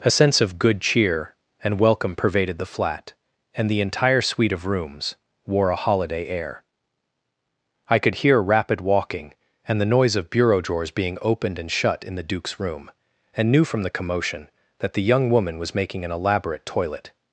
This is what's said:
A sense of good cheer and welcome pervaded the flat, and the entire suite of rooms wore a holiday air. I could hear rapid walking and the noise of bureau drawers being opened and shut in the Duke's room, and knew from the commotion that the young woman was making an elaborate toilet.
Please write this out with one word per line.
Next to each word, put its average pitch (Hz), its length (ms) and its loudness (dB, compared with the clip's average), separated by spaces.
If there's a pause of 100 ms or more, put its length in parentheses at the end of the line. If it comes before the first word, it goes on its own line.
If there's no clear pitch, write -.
A 127 60 4
sense 143 340 4
of 92 180 -2
good 107 220 2
cheer 87 540 0 (260)
and 101 200 -2
welcome 107 340 2
pervaded 90 420 0
the 92 80 -6
flat, 80 500 -6 (380)
and 110 160 -2
the 104 120 0
entire 127 400 0
suite 110 320 0
of 87 120 -6
rooms 80 520 -6 (280)
wore 98 260 0
a 90 100 -2
holiday 87 480 -2
air. 82 340 -8 (1300)
I 117 100 6
could 107 180 2
hear 135 240 4
rapid 104 380 2
walking 92 540 -2 (340)
and 107 140 0
the 104 120 2
noise 123 220 4
of 92 160 -4
bureau 117 300 4
drawers 85 300 -4
being 90 300 -4
opened 107 380 -2
and 82 100 -10
shut - 360 -2
in 95 100 -8
the 90 80 -6
Duke's - 380 -8
room, 76 280 -6 (460)
and 113 160 0
knew 151 140 6
from 107 180 -4
the 92 80 -4
commotion - 580 -6 (300)
that - 140 -4
the 101 100 0
young 120 280 4
woman 90 280 0
was 85 160 -8
making 95 300 -4
an 85 80 -6
elaborate 87 520 -2
toilet. 80 460 -6 (220)